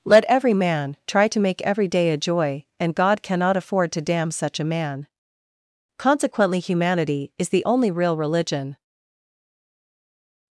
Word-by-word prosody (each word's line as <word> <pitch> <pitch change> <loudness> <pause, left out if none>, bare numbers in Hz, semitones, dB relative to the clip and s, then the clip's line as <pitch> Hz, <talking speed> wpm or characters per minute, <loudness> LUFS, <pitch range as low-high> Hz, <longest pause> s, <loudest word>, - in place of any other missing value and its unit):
Let 210 +2 +8
every 250 0 +3
man 155 -7 -1
try 205 0 +4
to 220 0 -2
make 190 -3 0
every 200 0 0
day 175 -1 +1
a 155 - 0
joy, 150 -3 -2
and 170 -2 -2
God 195 +5 +2
cannot 185 0 0
afford 185 -2 -1
to 165 - -4
damn 165 0 -1
such 155 -1 -4
a - - -3
man. 150 -3 -4 0.9
Consequently 240 -9 +2
humanity 170 -6 -1
is 180 -3 -3
the 185 -1 +1
only 235 -1 +2
real 175 -1 0
religion. 150 -3 -3
175 Hz, 145 wpm, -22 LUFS, 160-200 Hz, 0.9 s, Let